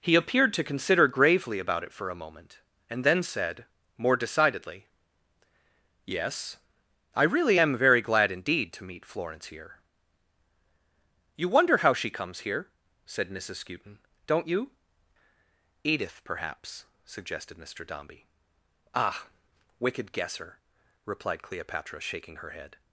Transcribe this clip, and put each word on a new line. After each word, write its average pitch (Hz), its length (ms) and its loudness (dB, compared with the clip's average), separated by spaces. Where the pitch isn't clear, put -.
He 170 140 4
appeared 240 400 4
to 160 80 -2
consider 147 440 4
gravely 135 520 4
about 87 240 -2
it 87 100 -12
for 95 160 -8
a 90 120 -8
moment, 80 380 -16
and 123 140 -6
then 160 180 4
said, 90 440 -4
more 123 180 4
decidedly, 113 720 0
"Yes, - 500 -6
I 123 60 2
really 208 400 4
am 151 180 4
very 123 240 6
glad 107 300 2
indeed 95 440 -4
to 101 100 -14
meet 90 200 -14
Florence 80 420 -10
here." 78 320 -16
"You 170 140 -2
wonder 311 300 6
how 139 140 6
she - 180 -2
comes 90 300 -10
here?" 110 280 -4
said 95 240 -4
Missus 95 300 -10
Skewton, 101 400 -16
"don't 156 220 2
you?" 202 240 -2
"Edith, 143 400 -2
perhaps," - 640 -10
suggested 82 540 -10
Mister 82 240 -16
Dombey. 73 420 -12
"Ah! 113 320 -2
wicked 120 320 -4
guesser!" 85 480 -8
replied 95 380 -6
Cleopatra, 80 560 -10
shaking 80 380 -10
her 78 140 -14
head. 71 260 -16